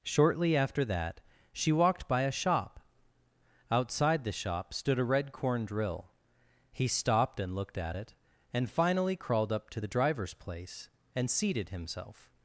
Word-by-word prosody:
Shortly 160 +2 +4
after 140 0 +2
that 85 -6 -4 0.3
she 155 - +2
walked 175 +3 +4
by 125 -2 +2
a 135 0 +1
shop. - - 0 0.9
Outside 135 +6 +2
the 105 - -3
shop 90 -1 -4
stood 135 -2 0
a - - +3
red 135 +2 +1
corn 125 -4 -1
drill. 105 -4 -4 0.6
He 130 - 0
stopped 120 - +2
and 95 -2 -4
looked 100 0 -6
at 85 -1 -4
it; 100 +4 -9 0.4
and 120 -2 -1
finally 185 +2 +2
crawled 110 -7 0
up 110 0 -4
to 110 - -6
the 105 -1 -4
driver's 125 - 0
place, 90 0 -11 0.3
and 125 -1 -1
seated 190 - +1
himself. 85 -4 -10
125 Hz, 160 wpm, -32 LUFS, 100-150 Hz, 0.9 s, Shortly